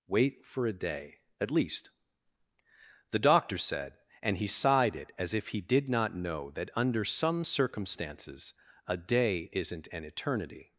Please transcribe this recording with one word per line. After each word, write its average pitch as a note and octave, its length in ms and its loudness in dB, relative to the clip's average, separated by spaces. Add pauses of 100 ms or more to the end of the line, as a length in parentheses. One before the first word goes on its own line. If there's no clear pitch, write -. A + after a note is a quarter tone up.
Wait A#2+ 360 2
for - 240 -4
a A2 60 -2
day, D2+ 460 -6 (200)
at G#2+ 120 0
least!" C#3 380 0 (1200)
the A2 80 2
doctor C#3 380 4
said, - 400 -2 (240)
and G2 160 0
he G2+ 100 0
sighed C3 480 4
it - 220 -12
as F2+ 160 -2
if A2 160 -2
he G#2+ 120 -4
did C3 280 0
not A2+ 260 0
know E2+ 360 -4
that E2+ 240 -6
under A2+ 300 0
some E3 400 0
circumstances D#2+ 1080 -4 (340)
a F2+ 100 -2
day G2 560 0
isn't E2+ 380 -4
an E2 140 -8
eternity. D2+ 720 -6